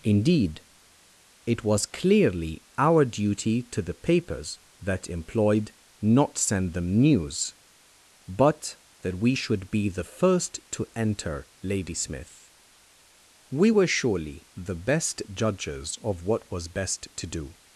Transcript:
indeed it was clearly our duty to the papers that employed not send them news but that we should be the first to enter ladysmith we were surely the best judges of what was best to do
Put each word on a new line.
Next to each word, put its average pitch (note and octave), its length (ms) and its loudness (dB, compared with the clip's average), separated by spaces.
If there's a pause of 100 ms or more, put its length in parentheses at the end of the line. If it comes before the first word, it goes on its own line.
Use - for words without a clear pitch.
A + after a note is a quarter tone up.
indeed G#2 580 4 (840)
it A#2 180 -2
was G#2 220 2
clearly G2+ 760 0 (140)
our D3+ 280 4
duty G#2+ 560 0
to - 220 -6
the E2+ 100 -8
papers - 640 -2 (220)
that F#2 260 -4
employed G#2+ 680 0 (280)
not A#2 360 4
send F#2 360 0
them F2+ 260 0
news A2 540 2 (720)
but B2+ 500 0 (260)
that F#2 160 -4
we A#2+ 160 2
should G#2 380 -4
be G#2 180 0
the F#2 160 -4
first - 560 0 (100)
to - 240 -6
enter G#2 520 -4 (160)
ladysmith E2 880 -6 (1000)
we F#3 200 4
were G#3 180 4
surely D#2+ 580 -2 (100)
the F#2 200 -6
best B2+ 480 -2 (100)
judges F#2 680 -4
of F#2+ 200 -4
what A2 280 -2
was F2 160 -8
best - 480 -6
to - 120 -10
do D#2+ 300 -10 (200)